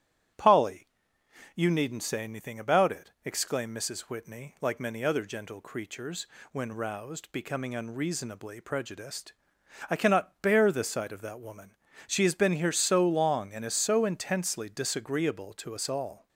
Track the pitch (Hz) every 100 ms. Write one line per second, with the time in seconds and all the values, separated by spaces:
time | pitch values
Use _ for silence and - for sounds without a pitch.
0 | _ _ _ - 214 185 110 92 _ _
1 | _ _ _ - - - 170 160 139 120
2 | - 113 110 110 123 113 113 170 185 98
3 | - _ 127 - - 135 113 113 - 113
4 | - 117 113 113 139 _ 131 117 120 113
5 | 135 147 104 110 104 101 - 120 104 -
6 | 131 175 - - - 139 120 110 110 104
7 | 120 165 - 131 - 139 131 120 113 120
8 | 160 170 120 98 107 110 - 139 120 95
9 | 120 - - _ _ _ _ - - 165
10 | 214 190 - _ 196 214 214 139 110 123
11 | 104 101 107 113 113 104 98 _ _ -
12 | - - 185 160 196 160 170 - - 185
13 | 180 156 160 135 98 107 113 - - 220
14 | 214 170 - 190 175 - 107 104 131 135
15 | 113 143 160 98 98 - 127 110 - 135
16 | 120 104 _